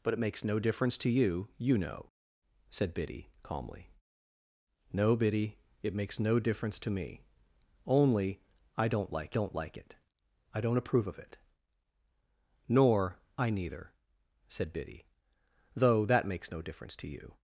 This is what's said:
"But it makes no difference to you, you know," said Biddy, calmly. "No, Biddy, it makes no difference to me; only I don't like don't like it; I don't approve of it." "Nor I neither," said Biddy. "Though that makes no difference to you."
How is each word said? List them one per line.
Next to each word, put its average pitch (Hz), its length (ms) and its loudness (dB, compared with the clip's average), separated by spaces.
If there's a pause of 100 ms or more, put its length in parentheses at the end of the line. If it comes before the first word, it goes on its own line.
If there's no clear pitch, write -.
"But 113 100 0
it 117 60 -4
makes 107 240 -2
no 107 160 0
difference 113 400 0
to - 120 0
you, 107 380 2 (100)
you 135 180 2
know," 73 320 -4 (640)
said 87 240 -2
Biddy, 85 340 -6 (140)
calmly. - 460 -10 (1040)
"No, 107 220 4
Biddy, 107 420 0 (260)
it 101 100 -2
makes 101 260 -4
no 113 200 2
difference 110 400 -2
to 117 100 -4
me; 85 360 -6 (600)
only 123 560 4 (360)
I 117 100 2
don't 107 240 0
like 78 240 -6
don't 104 240 -2
like 80 240 -6
it; - 200 -18 (580)
I 110 80 -2
don't 120 160 2
approve 120 280 2
of 87 120 -10
it." - 180 -18 (1300)
"Nor 117 520 4 (180)
I 120 140 0
neither," 82 420 -4 (560)
said 80 240 -6
Biddy. - 320 -10 (680)
"Though 113 320 4
that 120 200 4
makes 92 240 -6
no 80 120 -6
difference - 340 -12
to - 100 -12
you." - 300 -12 (220)